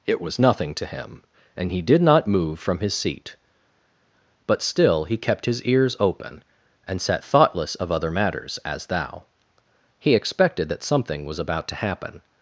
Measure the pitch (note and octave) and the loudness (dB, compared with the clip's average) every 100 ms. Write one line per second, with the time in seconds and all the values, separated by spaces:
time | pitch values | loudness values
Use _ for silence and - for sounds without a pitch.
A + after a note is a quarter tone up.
0 | - A2 E2 - B2+ G#2+ D2+ D#2 - D2 | -2 -2 -4 4 4 4 -4 -6 -8 -10
1 | - - _ _ _ - F2+ F#2 E2 D#3+ | -12 -16 _ _ _ -6 -4 -2 4 4
2 | E3+ D#3 - G2 D#2+ D#2 - F2 G#2 - | 6 4 4 2 0 -2 -4 -2 -2 -2
3 | E2 C2 - - _ _ _ _ _ _ | -4 -6 -14 -20 _ _ _ _ _ _
4 | _ _ _ _ - G#2+ - - D#3 D#2+ | _ _ _ _ -2 0 0 2 4 4
5 | D#2 A2+ - G#2+ - A#2+ B2 C3 C3 - | 0 -2 -2 -2 -2 -2 2 2 2 2
6 | G2 E2 A#1 B1+ _ _ _ _ - F#2 | 0 0 -12 -16 _ _ _ _ -8 -4
7 | - F2+ - C#3 D#3 F2 D2+ - F2 E2 | -2 -2 2 4 6 2 -6 -4 -2 -2
8 | D#2+ E2+ G2+ - - - - D2 - F2 | 0 0 0 -2 -10 -10 -8 -8 -4 -4
9 | C#2+ - _ _ _ _ _ _ _ _ | -4 -10 _ _ _ _ _ _ _ _
10 | D3+ A2+ - - F#3 - D#2 E2+ - C#3+ | 2 2 2 0 0 2 -4 -4 0 -2
11 | A#2 D2+ D2 D#2 E2 E2 - - G#2 F#2 | 0 -6 -6 -6 -4 -4 -6 -6 -4 -4
12 | A2 - _ _ | -10 -14 _ _